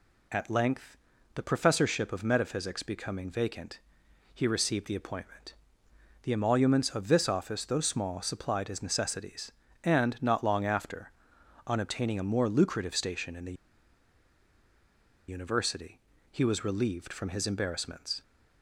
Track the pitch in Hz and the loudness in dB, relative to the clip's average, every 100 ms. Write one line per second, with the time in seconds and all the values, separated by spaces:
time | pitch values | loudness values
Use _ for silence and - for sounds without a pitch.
0 | _ _ _ 104 - 113 123 131 - - | _ _ _ -4 0 2 2 0 -8 -20
1 | _ _ _ - - 139 170 - 143 - | _ _ _ -10 -2 4 4 4 2 2
2 | 107 - 110 120 107 101 92 - - 104 | -2 -2 2 2 2 -4 -6 -8 -6 -6
3 | - 95 92 117 117 - 85 - _ _ | -6 -6 -6 -2 -2 -4 -14 -16 _ _
4 | _ _ _ - 123 110 - 104 - 98 | _ _ _ -2 0 2 0 -2 -2 -6
5 | - 95 - - - - _ _ _ - | -6 -10 -10 -18 -20 -20 _ _ _ -20
6 | - - - 113 104 127 131 135 131 113 | -20 -10 -2 0 4 6 6 6 2 -4
7 | 98 170 - 95 - 107 - 135 - - | 4 4 4 -2 -4 -8 -2 -2 0 -2
8 | 98 90 - - - 101 98 98 98 - | -2 -4 -6 -6 -2 -2 -2 -6 -4 -2
9 | 101 - 98 - - _ _ _ 170 156 | -2 -4 -10 -12 -14 _ _ _ 2 4
10 | 120 120 123 113 110 101 101 104 - 87 | 4 2 2 2 4 2 2 0 -2 -12
11 | - _ _ _ - - - 117 101 - | -12 _ _ _ -20 -16 -4 -2 -2 -2
12 | 117 104 95 117 117 113 190 - 90 - | 0 0 0 2 4 4 4 2 -2 -2
13 | 95 87 - 85 90 90 _ _ _ _ | -4 -4 -8 -8 -10 -12 _ _ _ _
14 | _ _ _ _ _ _ _ _ _ _ | _ _ _ _ _ _ _ _ _ _
15 | _ _ - 92 92 117 - 90 82 - | _ _ -12 -10 0 0 0 -4 -12 -18
16 | _ _ _ - 123 101 107 98 120 87 | _ _ _ 2 2 4 0 0 0 -2
17 | - - 95 98 104 101 95 82 - 85 | -8 -8 -6 -4 -2 -2 -2 -4 -6 -10
18 | - - _ _ _ _ | -8 -8 _ _ _ _